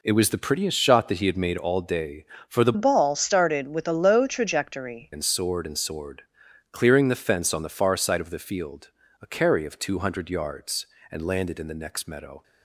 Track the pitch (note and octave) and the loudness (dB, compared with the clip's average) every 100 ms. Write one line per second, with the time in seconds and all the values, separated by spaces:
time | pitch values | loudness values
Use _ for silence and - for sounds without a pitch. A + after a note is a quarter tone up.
0 | A2 G#2+ G#2+ G#2 - C#3+ G3 - - A#2+ | 2 4 2 0 -2 0 0 0 6 6
1 | - F2+ F#2+ F2+ F2+ F2 E2+ F#2 F2 E2+ | 6 0 0 0 -2 -2 -2 -2 -2 -4
2 | D2+ D2 - - - B2 A#2 G#2+ C4+ C4 | -4 -10 -18 -20 -4 4 4 4 2 4
3 | C#3+ C#3+ - G3 E3+ D3 C3+ D#3 E3+ E3 | 2 0 2 2 4 0 -4 -6 -2 2
4 | F#3+ A3+ C4 - G#3 D#3 C#3+ C3+ B2+ A#2 | 4 4 2 -2 -2 -2 -4 -10 -12 -12
5 | - - - - F2+ F2 D#2+ D2 - D#2 | -14 -6 -4 -2 -2 -2 -4 -6 -6 -8
6 | C#2+ C#2 _ _ - - _ - A#2+ C3+ | -12 -16 _ _ -20 -20 _ 2 6 6
7 | C3+ B2 - F#2 E2+ E2 D#2 - F#2+ F#2+ | 4 0 0 0 0 -4 -6 0 2 2
8 | - F2 D#2+ E2+ - F#2+ D2+ C#2+ - _ | 0 -2 -2 -10 -8 -8 -8 -12 -20 _
9 | _ _ - - E3+ G#2+ D2+ - - F#2+ | _ _ -16 0 2 2 -2 -8 -4 -2
10 | G2 F2+ E2+ F2 D2+ C#2 - - - _ | -2 -4 -4 -4 -4 -8 -8 -8 -8 _
11 | - D#2+ D#2+ F#2 F2+ E2 D#2+ D#2+ D#2 - | -14 -8 -4 -2 -2 -6 -8 -10 -10 -10
12 | - D2+ C#2+ C#2 _ _ | -10 -12 -14 -18 _ _